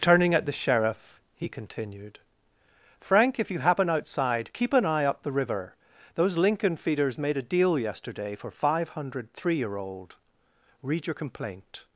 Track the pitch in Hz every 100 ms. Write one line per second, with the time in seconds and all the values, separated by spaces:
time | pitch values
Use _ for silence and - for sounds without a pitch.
0 | 175 175 175 170 143 - - 120 110 107
1 | - - _ _ 165 - 107 - 107 98
2 | 104 - _ _ _ _ _ _ _ _
3 | - 196 254 - 165 175 143 180 180 160
4 | - - 127 117 117 - 240 269 180 156
5 | 143 - 147 135 120 104 87 _ _ _
6 | - - 185 170 190 220 196 165 - 147
7 | 143 123 143 139 123 180 185 156 110 98
8 | - 110 104 104 110 - 147 160 165 -
9 | 139 127 113 - 175 160 110 101 95 95
10 | 92 - _ _ _ _ _ _ 127 160
11 | 170 151 120 - 117 95 _ - -